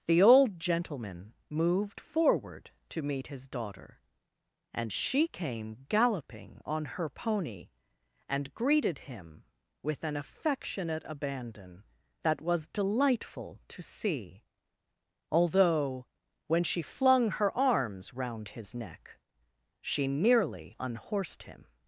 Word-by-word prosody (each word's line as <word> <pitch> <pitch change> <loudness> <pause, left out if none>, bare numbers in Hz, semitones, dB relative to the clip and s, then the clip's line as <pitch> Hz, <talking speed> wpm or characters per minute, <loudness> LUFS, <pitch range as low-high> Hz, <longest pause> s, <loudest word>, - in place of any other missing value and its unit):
The 170 +1 +6
old 240 -3 +9
gentleman 130 - -3 0.2
moved 175 +6 0
forward 320 0 0 0.2
to 160 - -4
meet 140 -2 -3
his 135 -2 -9
daughter, 115 -7 -8 0.7
and 115 -2 -3
she 275 - +3
came 115 - -7
galloping 200 - 0
on 155 0 -2
her 160 +2 -4
pony 165 - -3 0.6
and 140 0 -3
greeted 255 - +1
him 85 -11 -12 0.4
with 155 +1 -3
an 150 -1 -2
affectionate 165 - -3
abandon 120 - -7 0.4
that 155 -1 +2
was 170 -1 -1
delightful 225 +5 0
to - - -10
see, 115 - -3 0.9
although 160 -7 +3 0.4
when 165 +2 +3
she 170 -1 +1
flung 260 - +4
her 205 0 +1
arms 130 - +1
round 120 -4 -5
his 110 -2 -7
neck 115 -9 -10 0.6
she 140 - 0
nearly 195 - +2
unhorsed 130 - -4
him. - - -18
155 Hz, 110 wpm, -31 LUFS, 120-195 Hz, 0.9 s, old